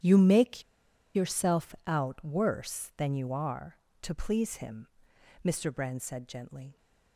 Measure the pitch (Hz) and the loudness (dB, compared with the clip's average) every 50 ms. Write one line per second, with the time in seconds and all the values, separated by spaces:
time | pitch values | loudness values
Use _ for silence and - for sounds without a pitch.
0 | - 175 190 196 190 185 196 220 247 - - - - _ _ _ _ _ _ _ | 6 8 8 8 10 10 8 8 6 4 -2 -20 -20 _ _ _ _ _ _ _
1 | _ _ _ 202 185 - - - - 180 170 165 - - - - _ - 160 151 | _ _ _ -2 -2 0 -2 0 2 2 2 0 -2 -6 -20 -12 _ -2 -2 0
2 | 135 131 131 - - 156 143 180 220 202 120 - - - - - - - _ - | 0 -2 -6 -10 -12 -6 -2 0 0 0 0 -2 -8 -10 -10 -12 -12 -14 _ -4
3 | 151 143 139 135 131 127 131 139 156 143 123 - - 165 - _ _ _ _ _ | -2 -2 -2 -2 -4 -4 -4 -4 -4 -4 -6 -8 -12 -16 -20 _ _ _ _ _
4 | - - 160 - - - 208 220 226 - - - - - 110 110 117 _ _ _ | -10 -10 -8 -6 -4 -2 0 -2 -2 -4 -6 -12 -12 -12 -12 -14 -16 _ _ _
5 | _ _ _ _ _ - - - - 180 160 - - 160 123 - 135 127 127 127 | _ _ _ _ _ -20 -20 -6 -4 -4 -4 -2 -6 -6 -4 -4 -6 -6 -6 -8
6 | - - 135 127 123 - - 123 120 - 139 139 131 139 139 _ _ _ _ _ | -10 -10 -10 -12 -12 -12 -14 -14 -14 -14 -16 -18 -18 -18 -20 _ _ _ _ _
7 | _ _ _ | _ _ _